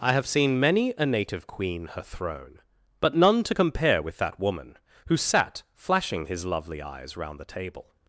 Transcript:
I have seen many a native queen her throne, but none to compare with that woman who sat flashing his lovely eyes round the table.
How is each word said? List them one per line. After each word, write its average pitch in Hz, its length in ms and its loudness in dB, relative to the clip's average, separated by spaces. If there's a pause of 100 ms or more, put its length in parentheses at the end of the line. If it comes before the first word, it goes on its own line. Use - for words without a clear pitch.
I 127 100 4
have 135 120 2
seen 139 340 2
many 202 380 2
a 151 80 0
native 104 400 -2
queen 87 480 -4
her - 80 -8
throne, 71 580 -8 (400)
but 151 160 2
none 202 280 6
to - 100 -4
compare 156 500 2
with 78 200 -6
that 85 200 -2
woman 85 380 -2 (300)
who 165 100 4
sat - 460 0 (100)
flashing 180 540 -2
his 90 180 -6
lovely 80 380 -4
eyes 69 340 -12
round 76 240 -8
the 71 60 -14
table. - 500 -12 (140)